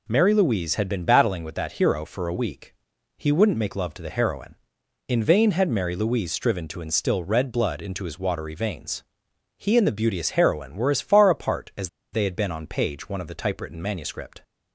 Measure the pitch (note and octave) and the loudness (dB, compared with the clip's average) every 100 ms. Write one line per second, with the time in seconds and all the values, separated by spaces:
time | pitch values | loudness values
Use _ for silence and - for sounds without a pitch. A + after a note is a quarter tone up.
0 | - A#2 F#3+ G#3+ E3 G#2 E2 - G2 F#2+ | 0 2 4 4 4 2 0 -2 -2 -2
1 | F2 B2+ A#2+ F2+ D#2+ E2+ D#2+ - F3+ D#2 | 4 4 4 0 -4 -4 -6 0 2 2
2 | D#2 - F2 F#2+ A2+ - - _ _ _ | -4 -4 -4 -2 -4 -6 -18 _ _ _
3 | _ _ C#3+ D3+ G#3+ A#2 G#2 G2 F2 - | _ _ 0 4 4 2 0 -2 -4 -6
4 | D#2+ - A2 C#2 C2 - _ _ _ _ | -6 0 0 -2 -10 -20 _ _ _ _
5 | - A#2+ A2 G3 A3+ E3 F3+ G#2+ F2+ F2+ | -2 0 4 4 4 2 2 2 0 0
6 | A2+ B2 F2 - B2 F#2 E2 - E2 - | 0 0 -2 -2 0 0 -4 -8 -4 -2
7 | - G2 E2+ A2+ C3+ A#2 G2+ D2+ F#2 F#2 | 0 -2 0 0 0 0 -2 -2 -8 -6
8 | F2+ D#2 F#2 E2 D#2 D#2 A2 C#2+ - - | -6 -4 -2 -2 -4 -4 -4 -4 -10 -12
9 | _ _ _ _ _ _ - A#3 F#3 G2+ | _ _ _ _ _ _ 2 2 2 2
10 | A2 F#2+ - - D#3+ D#2 C2+ E2 C3 C#3 | 0 0 -2 2 2 2 -8 -4 -2 -2
11 | - G#3 G3+ D3+ - D#2+ - - F#2 _ | 4 6 6 4 -2 -4 -6 -10 -10 _
12 | _ A2 G2+ F2 G2+ D#2+ D#2+ - G2 C#2+ | _ -2 0 0 -2 -4 -6 -2 -2 -4
13 | - G2 E2 E2+ G#2+ G2 F#2+ E2+ F#2+ F#2+ | -8 -6 -6 -4 -4 -4 -8 -6 -6 -6
14 | D2+ - C2+ - _ _ _ | -8 -10 -12 -16 _ _ _